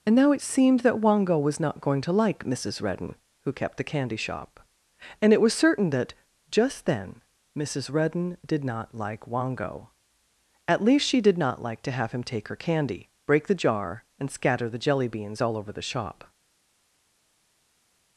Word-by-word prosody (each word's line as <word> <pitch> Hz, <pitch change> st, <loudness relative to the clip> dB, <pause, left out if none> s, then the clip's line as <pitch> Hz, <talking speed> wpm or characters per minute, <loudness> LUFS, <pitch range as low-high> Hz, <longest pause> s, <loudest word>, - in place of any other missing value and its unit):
And 215 Hz, +2 st, +6 dB
now 275 Hz, +3 st, +8 dB
it 280 Hz, -, +1 dB
seemed 260 Hz, -2 st, +5 dB
that 235 Hz, -3 st, +4 dB
Wango 210 Hz, -5 st, +4 dB
was 145 Hz, 0 st, 0 dB
not 150 Hz, -3 st, -2 dB
going 140 Hz, -1 st, 0 dB
to 170 Hz, -, -3 dB
like 200 Hz, -4 st, +2 dB
Missus 130 Hz, 0 st, -4 dB
Redden, -, -, -5 dB, 0.3 s
who -, -, -4 dB
kept -, -, -6 dB
the -, -, -3 dB
candy 130 Hz, -7 st, -3 dB
shop. 110 Hz, -, -7 dB, 0.6 s
And 215 Hz, 0 st, +7 dB
it 215 Hz, -, +7 dB
was 225 Hz, 0 st, +6 dB
certain 300 Hz, -, +4 dB
that, 125 Hz, -3 st, -2 dB, 0.4 s
just 220 Hz, -, +1 dB
then, -, -, -3 dB, 0.3 s
Missus 140 Hz, -3 st, -5 dB
Redden 160 Hz, +4 st, -1 dB
did 155 Hz, -3 st, -2 dB
not 115 Hz, -3 st, -6 dB
like 110 Hz, -1 st, -8 dB
Wango; 125 Hz, +1 st, -5 dB, 0.8 s
at 170 Hz, +3 st, +3 dB
least 275 Hz, +6 st, +6 dB
she 265 Hz, -, +4 dB
did 205 Hz, -4 st, +6 dB
not 130 Hz, -8 st, -1 dB
like 115 Hz, -2 st, -7 dB
to 140 Hz, -, -4 dB
have 125 Hz, -3 st, -3 dB
him 125 Hz, -1 st, -4 dB
take 110 Hz, -4 st, -7 dB
her -, -, -8 dB
candy, 155 Hz, -5 st, -3 dB, 0.2 s
break 150 Hz, 0 st, +3 dB
the 205 Hz, -, +3 dB
jar 110 Hz, -, -1 dB
and 140 Hz, 0 st, -5 dB
scatter 120 Hz, -3 st, 0 dB
the 125 Hz, +2 st, -8 dB
jelly 135 Hz, 0 st, +1 dB
beans 110 Hz, 0 st, -9 dB
all 115 Hz, -2 st, 0 dB
over 105 Hz, -1 st, -9 dB
the -, -, -11 dB
shop. -, -, -7 dB
145 Hz, 180 wpm, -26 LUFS, 120-205 Hz, 0.8 s, now